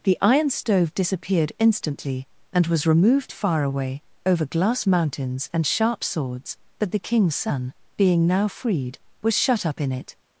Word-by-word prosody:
The 190 -3 +3
Iron 275 +9 +4
Stove 185 - +1
disappeared 185 -3 0
instantly, 145 -12 0 0.2
and 180 -2 +3
was 165 -1 0
removed 210 - +4
far 165 -7 -1
away, 135 0 -3 0.2
over 175 -5 +2
glass 200 - 0
mountains 140 -7 0
and 165 -1 0
sharp 225 +7 +1
swords; 130 -5 -4 0.2
but 210 -4 -1
the - - +1
king's 205 -6 +1
son, 125 -1 -3 0.2
being 180 -4 +4
now 190 +4 +2
freed, 160 - -3 0.2
was 225 0 +2
shut 250 -5 +2
up 160 -4 -3
in 140 -3 -1
it. 130 0 -7
170 Hz, 160 wpm, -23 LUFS, 140-205 Hz, 0.2 s, Iron